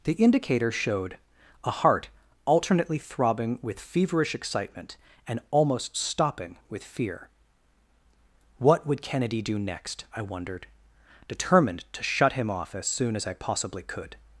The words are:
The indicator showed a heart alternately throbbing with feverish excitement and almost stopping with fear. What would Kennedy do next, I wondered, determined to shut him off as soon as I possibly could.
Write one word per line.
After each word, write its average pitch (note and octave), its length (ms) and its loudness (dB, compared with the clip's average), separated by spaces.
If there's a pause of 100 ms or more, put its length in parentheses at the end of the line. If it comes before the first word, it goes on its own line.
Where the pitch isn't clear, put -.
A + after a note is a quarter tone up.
The D#3 100 0
indicator E3 580 4
showed F#2+ 460 -2 (460)
a - 80 -2
heart - 380 4 (360)
alternately E3 520 4
throbbing A#2 640 -2
with A2+ 180 -6
feverish E3+ 540 0
excitement - 640 -8 (300)
and A#2 120 -4 (120)
almost C#3+ 440 2
stopping F#2+ 640 -4 (120)
with G#2+ 140 -8
fear. - 460 -6 (1300)
What C#3+ 300 6
would C#3+ 160 -2
Kennedy A#2 400 -2
do G#2 160 -2
next, - 460 -8 (100)
I A2 80 -6
wondered, F#2 420 -10 (600)
determined B2 680 4
to - 100 -10
shut - 300 2
him A#2 160 -2
off F2+ 240 -6
as F#2+ 140 -6
soon A#2 280 -2
as G2+ 120 -4
I F#2 60 -6
possibly G2+ 500 -6
could. - 340 -12 (240)